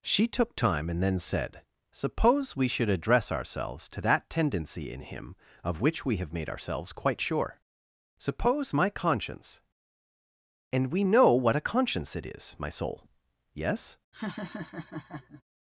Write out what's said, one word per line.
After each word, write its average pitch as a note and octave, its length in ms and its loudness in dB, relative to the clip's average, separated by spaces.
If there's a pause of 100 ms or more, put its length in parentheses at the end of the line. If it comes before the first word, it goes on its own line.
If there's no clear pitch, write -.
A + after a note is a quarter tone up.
She - 260 2
took - 280 0
time E2 340 2
and E2+ 140 2
then F#2+ 160 4
said: - 420 -2 (300)
'Suppose C4 640 2
we C3 120 2
should A#2+ 220 0
address G#2+ 420 4
ourselves C2 580 -4
to - 120 -8
that A#2 300 0
tendency F2 600 -2
in C2 100 -10
him B1 340 -12 (280)
of E2+ 180 -2
which D#3 240 0
we A#2 120 0
have D#2+ 160 -6
made D#2+ 160 -4
ourselves - 420 -6
quite - 300 -2
sure. - 380 -2 (580)
Suppose C4 560 0
my E3 180 2
conscience' - 680 -4 (1120)
'And C3 180 2
we F#3+ 140 0
know G3+ 300 8
what B2 240 4
a - 140 -4
conscience A#3 440 0
it D#2+ 120 -6
is, - 340 -10
my D2 100 -4
soul. - 380 -6 (460)
Yes? E2+ 440 -4 (1600)